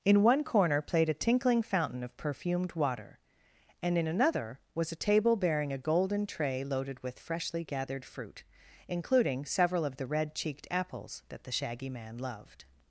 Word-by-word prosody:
In 205 +1 +7
one 255 +7 +6
corner 175 - +4
played 160 +1 +2
a - - +3
tinkling 240 - +3
fountain 165 - -1
of 125 - -10
perfumed 175 +4 -2
water, 130 -10 -2 0.6
and 175 0 +2
in 165 -1 +1
another 160 - +1
was 165 0 -1
a - - -5
table 215 +6 +4
bearing 155 -8 +1
a 135 - -2
golden 185 +9 +1
tray 135 -8 -2
loaded 135 -1 -4
with 125 0 -7
freshly 165 0 -3
gathered 135 -3 -5
fruit, - - -11 0.4
including 175 - +2
several 175 0 +2
of 135 -3 -4
the 135 -2 -5
red 155 +1 -1
cheeked 150 -3 -5
apples 180 +1 -4
that - - -12
the 130 - -11
shaggy 125 +2 -3
man 115 -3 -9
loved. 110 - -9
155 Hz, 170 wpm, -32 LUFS, 135-180 Hz, 0.6 s, In